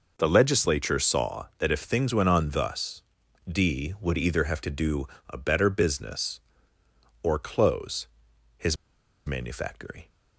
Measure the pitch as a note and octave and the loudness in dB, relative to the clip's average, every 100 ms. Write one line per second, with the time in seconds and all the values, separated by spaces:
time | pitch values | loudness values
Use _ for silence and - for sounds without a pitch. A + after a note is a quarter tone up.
0 | _ _ D#2+ F#2 C#3 C#3 E2+ D2+ - C#2 | _ _ 4 6 6 2 2 0 0 -2
1 | - C#2+ A1+ - - _ D#2+ D2+ - A#2 | 0 0 -2 -6 -14 _ -2 -2 -2 -2
2 | C3 A2+ F#2 F2 D2+ C#2+ A#1 - - - | 0 2 4 4 2 -2 -2 -4 -10 -12
3 | _ _ _ _ - E2+ F2+ C2+ D2 G2 | _ _ _ _ -6 0 2 0 -6 -4
4 | E2+ D#2+ F2 D#2+ D2+ E2 F2 C#2+ D#2+ D2 | -2 0 2 0 0 -2 -4 -2 0 0
5 | C2+ - - B1+ C#2+ E2 G2+ G2 F2 C#2+ | -6 -14 -14 -6 -2 2 2 4 0 0
6 | G#1+ - - - _ _ _ _ _ _ | -8 -8 -8 -10 _ _ _ _ _ _
7 | _ _ E2+ D2+ - - G2+ - - - | _ _ 0 0 -2 4 4 4 -6 -10
8 | - _ _ _ _ _ E2+ - _ _ | -10 _ _ _ _ _ -4 -4 _ _
9 | _ _ - C2 A#1 A#1 - - - - | _ _ -8 -8 -8 -8 -10 -10 -16 -16
10 | - _ _ | -20 _ _